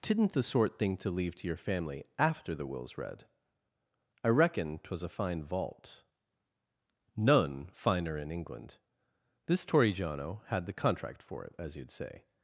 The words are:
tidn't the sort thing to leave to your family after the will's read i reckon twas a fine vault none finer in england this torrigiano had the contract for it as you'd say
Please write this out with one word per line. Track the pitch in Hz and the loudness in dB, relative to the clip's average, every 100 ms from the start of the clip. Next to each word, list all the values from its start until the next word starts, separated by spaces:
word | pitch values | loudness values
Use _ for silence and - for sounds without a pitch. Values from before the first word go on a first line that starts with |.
tidn't | - 214 208 | 2 2 4
the | 139 | 2
sort | 120 127 107 - | 2 4 4 4
thing | 101 92 | 0 2
to | 98 | 0
leave | 90 87 | 0 -2
to | - 87 | -2 -6
your | 82 | -4
family | - 92 80 71 - - | -2 -2 -2 -6 -10 2
after | 156 156 - | 2 2 -6
the | 76 | -6
will's | 69 65 62 - | -4 -6 -8 -8
read | 53 - - _ _ _ _ _ _ _ _ _ | -8 -10 -18 _ _ _ _ _ _ _ _ _
i | 117 | 2
reckon | 120 170 - 78 78 | 4 4 2 -4 -6
twas | - 87 | -6 -6
a | 85 | -6
fine | - 95 85 | -4 -2 -2
vault | 76 92 87 - - - _ _ _ _ _ _ _ _ _ _ _ | -2 -4 -4 -8 -20 -20 _ _ _ _ _ _ _ _ _ _ _
none | - 113 147 76 67 85 | 2 6 6 4 -4 -12
finer | - 113 92 82 76 | -2 0 2 0 -4
in | 73 | -4
england | 85 73 58 55 - _ _ _ _ _ _ - | -6 -6 -10 -14 -20 _ _ _ _ _ _ -2
this | 180 - | -2 4
torrigiano | 156 113 92 85 71 73 107 - | 4 6 2 -4 -4 -6 -8 -4
had | 98 87 | -4 -4
the | |
contract | - 135 85 - - | 0 0 0 -6 -12
for | - 76 | -14 -12
it | 50 - | -12 -10
as | 80 76 | -10 -10
you'd | - | -14
say | - - - _ _ | -10 -10 -12 _ _